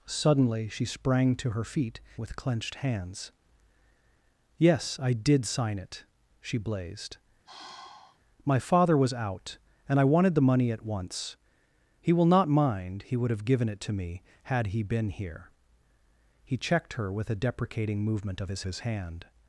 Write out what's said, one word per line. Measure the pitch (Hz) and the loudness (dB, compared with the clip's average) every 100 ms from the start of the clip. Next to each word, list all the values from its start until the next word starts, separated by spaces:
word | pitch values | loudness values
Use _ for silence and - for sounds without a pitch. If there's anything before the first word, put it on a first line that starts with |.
Suddenly | - - 156 139 127 113 110 | -8 0 2 4 4 0 -6
she | - | -4
sprang | 117 - 135 127 131 | -6 -2 0 4 4
to | 127 127 | 2 -2
her | 110 | -4
feet | 107 165 117 - - - | -4 -2 -4 -6 -18 -12
with | 113 - | -10 -6
clenched | 139 113 - - | -4 -4 -6 -6
hands. | 139 110 90 95 - _ _ _ _ _ _ _ _ _ _ _ _ _ | -4 -4 -6 -12 -16 _ _ _ _ _ _ _ _ _ _ _ _ _
"Yes, | 160 160 - - | 4 4 -2 -4
I | 131 | -2
did | 117 120 143 | 0 4 4
sign | 117 - 110 101 | 2 -2 -2 -4
it," | 90 - - _ _ _ | -8 -16 -18 _ _ _
she | - 123 | -6 -4
blazed. | 104 104 85 104 - - _ _ _ - - - - - - _ _ _ | -4 -6 -6 -12 -14 -16 _ _ _ -20 -18 -18 -20 -20 -20 _ _ _
"My | 139 131 | 0 0
father | - 180 175 151 | 4 4 6 6
was | 131 | 4
out, | 123 107 92 - - _ _ - | 0 -6 -6 -12 -16 _ _ 0
and | 139 | 4
I | |
wanted | 135 160 190 | 6 6 4
the | 156 | 4
money | 131 127 123 | 4 4 2
at | 110 | -2
once. | 107 104 87 - - - _ _ _ _ _ _ | -6 -6 -6 -10 -12 -14 _ _ _ _ _ _
He | - | 0
will | 170 170 | 4 6
not | 185 165 | 6 6
mind | 147 147 98 90 98 | 4 4 0 -6 -10
he | - 123 | -4 -2
would | 120 | -2
have | 110 | -2
given | 107 127 117 | 0 2 0
it | 104 | -2
to | - | -6
me | 101 87 87 _ _ | -4 -6 -10 _ _
had | - 127 107 | -4 -2 0
he | 113 | -4
been | 101 113 107 | -2 -2 -2
here." | - 92 78 - _ _ _ _ _ _ _ _ _ | -6 -10 -12 -20 _ _ _ _ _ _ _ _ _
He | - 123 | -6 -4
checked | - 170 - | 0 -2 -2
her | - 98 | -6 -4
with | 101 110 | -4 -4
a | 107 | -2
deprecating | 123 - 117 - 107 104 | -2 -2 -6 -4 -2 -2
movement | 107 110 98 90 | 0 -2 -4 -6
of | 92 | -6
his | 98 | -6
his | 95 90 | -8 -6
hand. | 117 107 87 82 - _ | -6 -6 -8 -12 -16 _